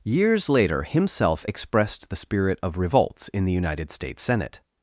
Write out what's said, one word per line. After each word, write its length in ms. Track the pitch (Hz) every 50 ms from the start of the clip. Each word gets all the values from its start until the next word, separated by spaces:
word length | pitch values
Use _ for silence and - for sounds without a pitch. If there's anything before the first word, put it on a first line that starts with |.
| _
Years 460 | 107 117 175 202 220 226 208 - -
later 320 | 139 127 104 82 80 69
himself 640 | 71 - - 160 190 190 - - 107 85 80 - -
expressed 680 | - - - - - - 110 104 101 - - - _
the 60 | 95
spirit 420 | - - _ 107 101 95 95 90 -
of 140 | - 92 80
revolts 540 | 90 92 85 107 131 - - - - - -
in 160 | - 101 95
the 60 | 92
United 380 | 90 90 90 80 76 73 80 73
States 320 | - - - 65 - -
Senate. 400 | - - 123 110 73 - - - _ _ _ _